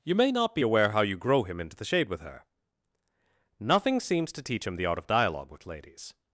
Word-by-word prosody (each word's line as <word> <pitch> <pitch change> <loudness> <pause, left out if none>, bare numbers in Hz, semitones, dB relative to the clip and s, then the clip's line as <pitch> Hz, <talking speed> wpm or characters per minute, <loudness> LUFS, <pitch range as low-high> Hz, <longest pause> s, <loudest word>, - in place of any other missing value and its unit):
"You 175 +3 -1
may 250 +5 +4
not 230 -3 0
be 150 - +1
aware 110 -3 +4
how 105 0 +2
you 100 -2 -1
grow 130 +4 +2
him 90 -2 -10
into 80 -2 -10
the - - -12
shade - - +1
with - - -8
her." - - -17 1.1
"Nothing 225 +9 +2
seems 170 -7 -1
to 150 - -11
teach 125 -4 -5
him 90 -1 -6
the 90 - -3
art 85 0 -1
of 90 - -11
dialogue 100 - 0
with - - -21
ladies." - - -14
115 Hz, 235 wpm, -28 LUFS, -, 1.1 s, may